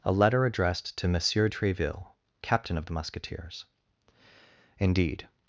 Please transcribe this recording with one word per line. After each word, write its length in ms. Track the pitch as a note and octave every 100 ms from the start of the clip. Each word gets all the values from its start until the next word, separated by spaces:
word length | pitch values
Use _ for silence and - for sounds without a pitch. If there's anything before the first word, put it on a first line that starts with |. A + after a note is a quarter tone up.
"A 80 | G2
letter 340 | F#2+ G#2 B2+
addressed 520 | B2+ G#2+ F2+ F2+ - -
to 100 | F2+
Monsieur 400 | F2 - G#2+ G#2+
Tréville, 600 | - G#2 F2+ D2+ F2+ - _ _ _
captain 340 | - A#2 - E2+
of 100 | D#2+
the 60 |
Musketeers." 720 | D#2+ D#2+ - - - E2 - - _ _ _ _ _ - - - _ _ _
"Indeed!" 500 | F#2+ F#2 E2+ - - _